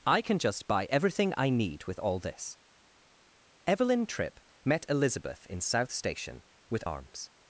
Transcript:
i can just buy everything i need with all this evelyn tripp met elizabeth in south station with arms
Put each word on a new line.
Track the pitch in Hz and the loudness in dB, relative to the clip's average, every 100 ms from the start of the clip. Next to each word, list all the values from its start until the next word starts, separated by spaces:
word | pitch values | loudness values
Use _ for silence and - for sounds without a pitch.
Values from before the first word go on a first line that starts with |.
i | - 185 | 4 2
can | 226 196 | 2 2
just | 113 - - | 2 -2 0
buy | 101 98 | 0 2
everything | 139 190 - 196 - | 2 2 2 0 2
i | 135 | 2
need | 123 101 73 | 4 2 -2
with | - 92 | -8 -2
all | 104 92 | -2 -2
this | 85 - - - _ _ _ _ _ _ _ _ _ _ - | -4 -8 -14 -14 _ _ _ _ _ _ _ _ _ _ 0
evelyn | 196 247 247 | 2 4 2
tripp | 220 - 80 - _ _ | 0 -2 -4 -6 _ _
met | 127 156 - | 0 0 0
elizabeth | 143 139 - - - - | 2 2 0 -8 -12 -10
in | 90 | -6
south | - 117 123 | -2 0 0
station | - 92 73 - 62 _ _ _ | -4 -4 -4 -10 -14 _ _ _
with | 113 | -4
arms | - 71 67 - - _ | -4 -8 -10 -16 -16 _